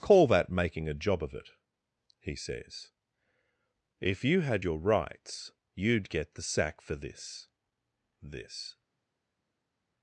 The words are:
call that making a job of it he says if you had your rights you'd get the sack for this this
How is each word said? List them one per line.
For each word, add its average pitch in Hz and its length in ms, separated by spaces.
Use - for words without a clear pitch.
call 190 260
that 92 220
making 85 380
a 76 80
job 85 260
of 69 140
it - 160
he 73 160
says - 560
if 95 240
you 175 180
had 117 240
your 80 140
rights - 760
you'd 104 360
get 76 260
the - 80
sack - 380
for - 140
this - 540
this - 540